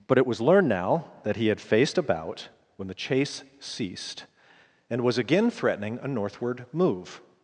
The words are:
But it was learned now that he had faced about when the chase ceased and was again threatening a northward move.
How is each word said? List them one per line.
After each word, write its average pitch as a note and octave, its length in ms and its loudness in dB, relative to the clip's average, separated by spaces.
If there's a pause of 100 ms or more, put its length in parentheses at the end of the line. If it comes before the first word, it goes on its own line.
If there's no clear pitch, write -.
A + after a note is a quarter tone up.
But B2+ 100 6
it B2+ 100 4
was A2+ 140 -2
learned E3 280 6
now A2 360 0 (180)
that G#2 140 -2
he A2 100 2
had G#2 140 2
faced - 360 2
about E2+ 520 -4 (260)
when G2 120 -10
the F#2+ 60 -10
chase - 500 -2 (160)
ceased - 640 -10 (640)
and A#2+ 120 -2
was A#2+ 160 2
again E3+ 320 2
threatening G#2+ 520 -2
a C#3 60 -8
northward A#2+ 640 -6
move. B2+ 500 -2 (220)